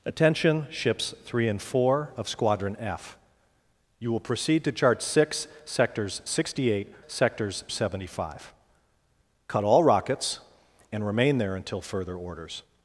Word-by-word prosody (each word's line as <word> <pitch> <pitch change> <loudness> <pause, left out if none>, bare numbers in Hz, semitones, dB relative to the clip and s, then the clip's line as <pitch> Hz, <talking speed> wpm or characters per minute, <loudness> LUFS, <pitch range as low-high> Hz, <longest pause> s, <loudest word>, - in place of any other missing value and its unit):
Attention, 155 -1 +3
ships 115 -8 -1
three 115 -1 0
and 100 -3 -2
four 130 +2 +2
of 110 -3 -6
Squadron 105 -3 0
F 100 -8 -8 0.8
you 120 0 -3
will 115 - 0
proceed 150 +8 +1
to 145 - +1
chart 130 -6 +3
six 155 0 +2 0.2
sectors 115 -9 -1
sixty 145 -7 0
eight 100 -1 -3
sectors 100 -4 -1
seventy 95 -2 -3
five. 90 - -9 0.9
Cut - - 0
all - - +7
rockets - - +3 0.5
and 105 0 -4
remain 120 +7 +3
there 100 -4 -1
until 95 +1 -7
further 95 -2 -6
orders. 85 -2 -10
115 Hz, 135 wpm, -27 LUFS, 100-145 Hz, 0.9 s, all